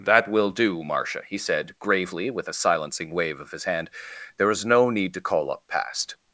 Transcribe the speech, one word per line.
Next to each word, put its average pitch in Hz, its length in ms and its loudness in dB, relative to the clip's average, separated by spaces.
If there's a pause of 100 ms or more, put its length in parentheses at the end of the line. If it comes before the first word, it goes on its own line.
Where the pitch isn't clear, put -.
"That 110 240 6
will 104 220 2
do, 95 340 0
Marcia," 73 440 -4
he 98 100 -8
said, 82 420 -2
gravely, 95 520 -2
with 95 160 -6
a - 60 -8
silencing 80 580 0
wave 80 280 -2
of 69 120 -16
his 82 140 -12
hand; 82 240 -2 (480)
"there 98 120 4
is 101 160 0
no 120 240 6
need 98 240 -2
to 92 80 -8
call 78 300 0
up 69 180 -6
past. - 480 -6 (180)